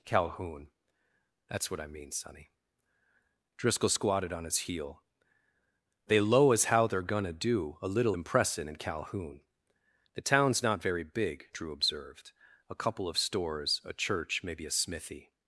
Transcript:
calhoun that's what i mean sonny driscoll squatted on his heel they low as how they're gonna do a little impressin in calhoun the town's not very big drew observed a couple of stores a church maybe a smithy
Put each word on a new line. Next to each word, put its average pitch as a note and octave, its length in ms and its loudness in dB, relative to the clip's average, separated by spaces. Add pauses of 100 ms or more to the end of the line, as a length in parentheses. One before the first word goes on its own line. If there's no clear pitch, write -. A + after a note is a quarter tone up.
calhoun E2 640 0 (800)
that's - 180 -4
what E2+ 120 -6
i D2+ 60 -10
mean D2 260 -14
sonny - 360 -12 (1080)
driscoll A2+ 320 2
squatted F#2+ 420 0
on E2+ 140 -6
his E2 140 -2
heel D2+ 440 -6 (1040)
they G#2+ 140 6
low B2 320 8
as A2 120 4
how A2+ 220 6
they're F#2+ 140 -2
gonna F#2+ 320 -2
do E2 480 0
a F#2+ 80 -4
little G#2+ 260 2
impressin F2 560 0
in D2+ 80 -10
calhoun D#2 720 -8 (680)
the - 60 -8
town's C#3 400 4
not G#2+ 220 0
very F2 220 -2
big D#2+ 480 -4
drew E2 180 -8
observed C#2+ 600 -4 (360)
a - 60 -10
couple G#2+ 320 -2
of E2 100 -2
stores D#2 680 -2
a F2 80 -12
church - 500 -4
maybe D#2+ 240 -8
a D2+ 60 -10
smithy - 640 -6 (140)